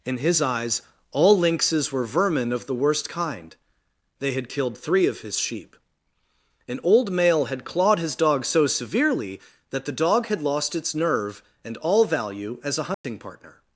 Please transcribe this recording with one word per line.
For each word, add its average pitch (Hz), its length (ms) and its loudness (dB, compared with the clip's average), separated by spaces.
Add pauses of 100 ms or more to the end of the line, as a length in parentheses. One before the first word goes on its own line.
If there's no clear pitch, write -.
In 131 140 -4
his 160 240 0
eyes 120 400 -2 (300)
all 170 260 6
lynxes 165 540 0
were 131 140 -2
vermin 135 460 0
of 120 140 -2
the 135 80 -4
worst 143 340 0
kind. 117 480 -8 (640)
They 139 120 -2
had 127 180 -6
killed 127 280 -4
three 180 280 2
of 120 160 -2
his 104 160 -6
sheep. - 380 -6 (920)
An 127 160 -6
old 208 280 4
male 175 340 4
had 131 200 -6
clawed 185 340 2
his 165 160 -4
dog 151 300 2
so 156 200 4
severely 131 760 0 (300)
that 135 160 -4
the 147 60 -6
dog 170 360 2
had 202 140 -2
lost 143 340 0
its 160 200 -4
nerve 131 460 -2 (220)
and 117 140 -10
all 208 280 4
value 110 580 -4
as 139 140 -4
a 156 60 -2
hunting 131 360 -8
partner. 85 420 -18 (140)